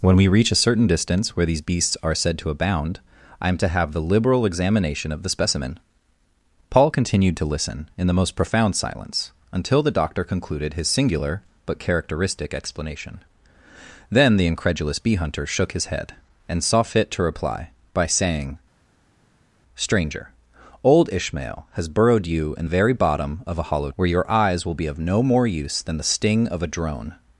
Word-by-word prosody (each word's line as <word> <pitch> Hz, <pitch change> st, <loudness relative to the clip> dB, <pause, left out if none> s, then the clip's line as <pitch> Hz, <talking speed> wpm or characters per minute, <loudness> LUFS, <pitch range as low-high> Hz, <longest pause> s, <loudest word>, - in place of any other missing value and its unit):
When 95 Hz, 0 st, +6 dB
we 95 Hz, +1 st, +7 dB
reach 110 Hz, +5 st, +5 dB
a -, -, +5 dB
certain 120 Hz, -1 st, +4 dB
distance 90 Hz, +7 st, 0 dB
where 85 Hz, -, +3 dB
these 80 Hz, -2 st, -2 dB
beasts 85 Hz, +2 st, +1 dB
are 80 Hz, -1 st, -1 dB
said 85 Hz, 0 st, 0 dB
to -, -, -5 dB
abound, 80 Hz, +2 st, -2 dB, 0.4 s
I 85 Hz, -, -1 dB
am 90 Hz, -, 0 dB
to 100 Hz, -, +2 dB
have 85 Hz, -3 st, -1 dB
the 85 Hz, -, -3 dB
liberal 110 Hz, +7 st, +3 dB
examination 90 Hz, -5 st, -1 dB
of 75 Hz, -, -7 dB
the -, -, -6 dB
specimen." 65 Hz, -3 st, -1 dB, 0.9 s
Paul 135 Hz, +4 st, +7 dB
continued 100 Hz, -, +2 dB
to -, -, -2 dB
listen, 75 Hz, 0 st, -4 dB
in 90 Hz, -, 0 dB
the 90 Hz, -, +2 dB
most 90 Hz, -1 st, +1 dB
profound 110 Hz, -3 st, +1 dB
silence, -, -, -3 dB, 0.2 s
until 130 Hz, -, +1 dB
the 150 Hz, -, +2 dB
Doctor 85 Hz, +3 st, -1 dB
concluded 75 Hz, -5 st, -5 dB
his 80 Hz, -1 st, -2 dB
singular 80 Hz, -, 0 dB, 0.2 s
but -, -, -4 dB
characteristic -, -, -3 dB
explanation; 75 Hz, -1 st, -9 dB, 0.9 s
then 125 Hz, -2 st, +6 dB
the 90 Hz, -3 st, +3 dB
incredulous 80 Hz, -2 st, -1 dB
bee 115 Hz, -2 st, 0 dB
hunter 75 Hz, -4 st, -5 dB
shook -, -, -2 dB
his -, -, -1 dB
head, -, -, -7 dB, 0.3 s
and 85 Hz, -1 st, -3 dB
saw 115 Hz, -, +5 dB
fit 110 Hz, -2 st, 0 dB
to -, -, -3 dB
reply, -, -, -4 dB, 0.2 s
by -, -, +1 dB
saying, 75 Hz, -7 st, 0 dB, 1.2 s
"Stranger, 75 Hz, -, -2 dB, 0.5 s
old 150 Hz, -, +6 dB
Ishmael 90 Hz, -, -5 dB
has 85 Hz, -, -5 dB
burrowed 110 Hz, +4 st, +4 dB
you 80 Hz, -2 st, -3 dB
in 85 Hz, -, -7 dB
very 100 Hz, +8 st, +3 dB
bottom 75 Hz, -, -1 dB
of 85 Hz, -, -6 dB
a 85 Hz, -, -4 dB
hollow 70 Hz, -1 st, -2 dB
where 90 Hz, -1 st, +1 dB
your 90 Hz, +1 st, 0 dB
eyes 105 Hz, -6 st, +2 dB
will 85 Hz, -, -4 dB
be 80 Hz, -, -4 dB
of 75 Hz, 0 st, -7 dB
no 95 Hz, +8 st, +1 dB
more 125 Hz, -2 st, +4 dB
use 75 Hz, -9 st, -3 dB
than 80 Hz, -1 st, -6 dB
the -, -, +1 dB
sting 110 Hz, +2 st, +2 dB
of 90 Hz, 0 st, -6 dB
a -, -, -1 dB
drone. 80 Hz, -1 st, -6 dB
90 Hz, 180 wpm, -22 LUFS, 80-110 Hz, 1.2 s, we